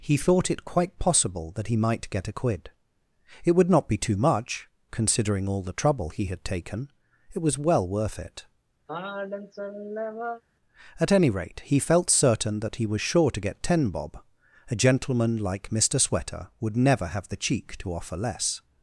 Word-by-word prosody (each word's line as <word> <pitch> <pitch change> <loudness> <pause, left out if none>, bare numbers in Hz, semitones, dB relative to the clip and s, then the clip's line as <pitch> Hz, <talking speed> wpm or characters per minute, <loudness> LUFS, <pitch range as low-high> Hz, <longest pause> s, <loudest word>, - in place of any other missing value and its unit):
He 150 -2 +2
thought 180 +5 +3
it - - -4
quite 175 +2 -1
possible 90 - +2
that 110 +1 -7
he 120 - 0
might 115 0 -1
get 100 +1 -5
a - - -4
quid: 120 -3 -4 0.7
it 175 0 +4
would 185 -1 +6
not 170 -7 +5
be 110 - 0
too 110 - -1
much, - - 0 0.2
considering 105 -3 +1
all 100 -1 -3
the 90 - -8
trouble 140 - 0
he 105 - -5
had 90 -2 -9
taken. 100 - -7 0.4
It 195 - -6
was 150 -5 +1
well 150 - +2
worth 105 +1 -3
it. - - -13 2.5
At 165 +3 +1
any 185 -7 +7
rate, 95 -5 -5
he 140 - +2
felt 170 +6 +3
certain 110 -5 +5
that 110 -1 -6
he 115 - -1
was 105 0 -2
sure 170 -5 +4
to 105 -3 -5
get 100 - -8
ten 160 - +2
bob; 80 - -10 0.5
a - - -1
gentleman 120 -1 +3
like 100 -2 -5
Mister 110 +5 +3
Sweater 120 - 0
would 110 -1 -4
never 125 -8 +3
have - - -7
the - - -8
cheek - - -3
to - - -7
offer - - -9
less. - - -2
115 Hz, 180 wpm, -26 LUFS, 100-145 Hz, 2.5 s, any